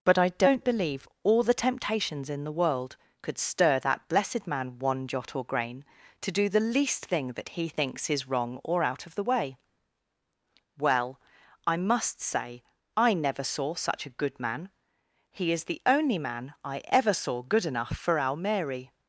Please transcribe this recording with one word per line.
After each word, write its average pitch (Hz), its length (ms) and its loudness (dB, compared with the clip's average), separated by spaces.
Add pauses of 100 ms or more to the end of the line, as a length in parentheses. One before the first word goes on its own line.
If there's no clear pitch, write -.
But 180 140 6
I 180 120 6
don't 262 340 4
believe 180 440 0 (160)
all 226 200 6
the 226 100 4
temptations 196 760 -2
in 143 140 -6
the 151 140 -6
world 139 400 0 (240)
could - 160 -8
stir 147 420 4
that - 280 0
blessed 202 400 0
man 131 320 -6
one 131 280 0
jot 127 280 -6
or 131 100 -2
grain 123 400 -4 (360)
to 190 100 -6
do 202 180 2
the 196 100 2
least 233 460 0
thing 135 280 -2
that - 160 -10
he 165 180 -4
thinks 135 420 -4
is 139 180 -2
wrong 123 360 -2
or 175 200 0
out 131 220 -2
of 165 80 -18
the 202 100 -4
way. 196 340 -2 (1200)
Well, 135 420 0 (480)
I 165 100 2
must 202 420 0
say, 123 440 -6 (340)
I 226 160 4
never 151 300 0
saw 151 320 -4
such - 320 -4
a 131 80 -14
good - 260 -4
man; 131 300 -6 (600)
he 170 220 -2
is 165 140 -4
the - 200 -6
only 269 320 4
man 127 360 -6 (100)
I 139 240 -6
ever 220 240 4
saw 123 300 -2
good 175 240 0
enough 123 320 -2
for 165 200 0
our 139 200 0
Mary. 160 540 -4 (160)